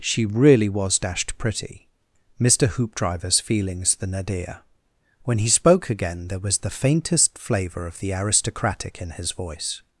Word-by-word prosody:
She 115 - 0
really 115 +1 +5
was 95 -2 +1
dashed 90 -1 -5
pretty. - - -7 0.5
Mister 120 -1 +5
Hoopdriver's 90 -7 0
feelings 95 -5 0
the - - -9
nadir. 95 -1 -7 0.6
When 120 -2 -1
he 110 +2 -1
spoke 170 +7 +5
again 90 -5 -6
there 95 0 -8
was 100 +1 0
the 105 - -8
faintest 155 +4 +3
flavour 90 -2 -5
of 85 0 -12
the 95 - -6
aristocratic 100 +2 -1
in 90 -2 -11
his 85 +1 -5
voice. 85 -1 -8
95 Hz, 150 wpm, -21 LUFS, 90-115 Hz, 0.6 s, really